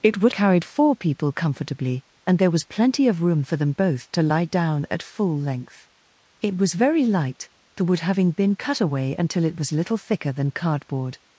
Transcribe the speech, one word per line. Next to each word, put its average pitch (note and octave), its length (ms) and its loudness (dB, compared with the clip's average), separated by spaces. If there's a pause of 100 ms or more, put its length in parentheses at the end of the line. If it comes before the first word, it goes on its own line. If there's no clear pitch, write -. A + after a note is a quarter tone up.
It G#3+ 160 2
would A3 140 4
carried F#3+ 340 2
four D4 320 2
people D3 360 -2
comfortably, C3+ 720 -4 (240)
and F#3 100 4
there F#3 140 4
was E3 120 0
plenty B3+ 440 2
of E3+ 160 0
room E3+ 180 2
for D#3 140 -2
them C#3+ 160 0
both D#3+ 400 -2
to E3+ 100 0
lie D#3 240 2
down D#3+ 460 -2
at E3+ 100 -4
full F3+ 340 -4
length. C3+ 520 -6 (540)
It G3 160 -4
was F#3+ 160 0
very C4+ 320 2
light, E3+ 420 -2 (280)
the F3+ 100 -2
wood F3 140 0
having F3+ 320 2
been G3 240 0
cut - 260 -4
away C3+ 360 0
until E3+ 280 0
it D#3+ 120 -4
was D#3 140 -4
little E3+ 240 -2
thicker E3+ 380 -4
than C#3 180 -2
cardboard. C#3+ 680 -4 (220)